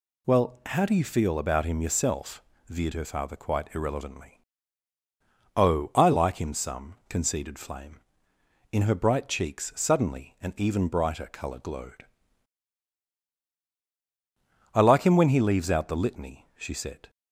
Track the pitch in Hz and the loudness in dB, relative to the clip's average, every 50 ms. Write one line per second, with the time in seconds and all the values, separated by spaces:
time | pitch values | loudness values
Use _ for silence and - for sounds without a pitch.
0 | _ _ _ _ _ - 127 123 120 - - _ _ - - 156 196 196 220 185 | _ _ _ _ _ 2 4 4 4 0 -6 _ _ -6 -2 -2 0 2 2 0
1 | 135 - - 120 110 95 80 76 73 85 78 78 78 82 82 80 80 82 - - | 0 0 0 0 2 2 0 0 0 0 0 0 0 0 -2 -2 -2 -2 -2 -2
2 | - 127 80 69 - - - - _ _ _ _ _ - 85 85 85 80 82 82 | 0 -2 -2 -4 -8 -14 -18 -18 _ _ _ _ _ -10 -6 -4 -4 -4 -4 -6
3 | 76 - - 73 71 69 73 - - - 78 73 73 - - 80 78 73 71 73 | -8 -6 -6 -8 -8 -8 -10 -14 -6 -4 -4 -4 -4 -6 -8 -6 -6 -4 -6 -6
4 | 69 69 67 67 - - _ _ _ _ _ _ _ _ _ _ _ _ _ _ | -10 -12 -16 -18 -20 -20 _ _ _ _ _ _ _ _ _ _ _ _ _ _
5 | _ _ _ _ _ _ _ _ _ _ _ 110 98 90 80 73 73 - _ 127 | _ _ _ _ _ _ _ _ _ _ _ 4 4 4 4 2 -2 0 _ 4
6 | 160 180 135 85 82 90 87 - 87 76 73 - - - 64 64 67 78 90 _ | 4 6 6 4 2 0 0 -4 -8 -6 -6 -8 -8 -8 -8 -10 -12 -16 -20 _
7 | _ _ - 92 80 - - 78 71 73 69 - - - 73 67 69 73 76 - | _ _ -4 -2 -2 -2 -4 -4 -8 -10 -12 -16 -14 -14 -14 -14 -14 -18 -20 -20
8 | _ _ _ _ _ _ _ _ _ _ _ _ _ _ - 107 104 107 110 90 | _ _ _ _ _ _ _ _ _ _ _ _ _ _ 0 0 2 2 0 2
9 | - 110 127 131 - - - - 95 76 - - - - - - - - 156 151 | 2 2 2 2 -2 -6 -4 -4 -4 -6 -6 -10 -12 -12 -8 -6 0 0 2 2
10 | 117 82 65 65 67 - _ _ - 92 - - 101 107 101 104 92 82 87 85 | 0 -4 -4 -10 -14 -18 _ _ -10 -10 -6 -2 -2 0 0 0 -2 0 0 0
11 | 82 80 78 - - - - - - 69 64 64 - 87 73 65 62 60 - - | 0 0 -2 -6 -12 -14 -14 -12 -10 -10 -10 -10 -10 -10 -10 -10 -12 -14 -18 -20
12 | - _ _ _ _ _ _ _ _ _ _ _ _ _ _ _ _ _ _ _ | -20 _ _ _ _ _ _ _ _ _ _ _ _ _ _ _ _ _ _ _
13 | _ _ _ _ _ _ _ _ _ _ _ _ _ _ _ _ _ _ _ _ | _ _ _ _ _ _ _ _ _ _ _ _ _ _ _ _ _ _ _ _
14 | _ _ _ _ _ _ _ _ _ _ _ _ _ _ _ 113 107 113 131 139 | _ _ _ _ _ _ _ _ _ _ _ _ _ _ _ 6 8 8 8 6
15 | - 185 175 175 170 139 135 135 110 104 101 95 82 92 87 78 78 - 80 82 | 6 4 6 6 6 6 4 4 4 4 2 0 2 0 0 0 0 -2 -2 -2
16 | 92 120 - - 69 65 67 - _ _ _ _ - - - - - 69 - _ | -2 -2 -4 -6 -14 -14 -16 -20 _ _ _ _ -10 -10 -10 -8 -8 -12 -12 _
17 | - _ _ _ _ _ | -20 _ _ _ _ _